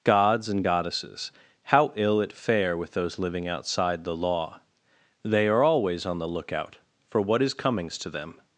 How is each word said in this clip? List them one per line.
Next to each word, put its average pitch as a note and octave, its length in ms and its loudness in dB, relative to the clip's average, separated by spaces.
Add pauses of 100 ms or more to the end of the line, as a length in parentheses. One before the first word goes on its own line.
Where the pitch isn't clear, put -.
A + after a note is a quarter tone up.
Gods G#2+ 460 4
and G2+ 160 -2
goddesses, E2+ 680 -4 (320)
how C#3+ 320 4
ill G#2+ 260 2
it G2+ 100 -4
fare F#2+ 460 0
with E2+ 160 -6
those F2 260 -2
living F2 280 -4
outside F2 580 -2
the E2+ 100 -4
law; E2+ 460 -4 (640)
they G#2+ 260 2
are A2+ 140 4
always G#2+ 420 2
on F2 140 -4
the E2 100 -4
lookout E2 480 -6 (320)
for A2 120 2
what A2 200 2
is C3+ 120 0
comings F2+ 460 -4
to - 100 -10
them!" D2+ 320 -12 (160)